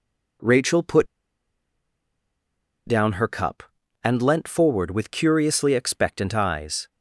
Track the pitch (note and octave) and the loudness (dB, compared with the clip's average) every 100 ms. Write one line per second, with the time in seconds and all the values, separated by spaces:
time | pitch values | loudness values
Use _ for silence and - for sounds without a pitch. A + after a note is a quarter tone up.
0 | _ _ _ _ A2 B2+ B2+ E3+ E3 D#3 | _ _ _ _ 2 2 4 0 4 2
1 | - _ _ _ _ _ _ _ _ _ | 2 _ _ _ _ _ _ _ _ _
2 | _ _ _ _ _ _ _ _ - A2+ | _ _ _ _ _ _ _ _ -2 0
3 | G#2+ F#2 A2+ - F2 - - _ _ _ | 0 0 -4 -2 -6 -6 -20 _ _ _
4 | A2+ B2 B2 D#3+ - - D#3+ A2 E2+ G2 | -2 2 2 0 -2 2 2 2 -2 -4
5 | - - D#3+ D#3 D3+ - C#3+ C3 - - | -6 -2 0 2 0 0 0 0 -2 -2
6 | F2 - G2 A2 G2 D#2 D2+ - - _ | -4 -2 -4 -2 -2 -4 -8 -10 -12 _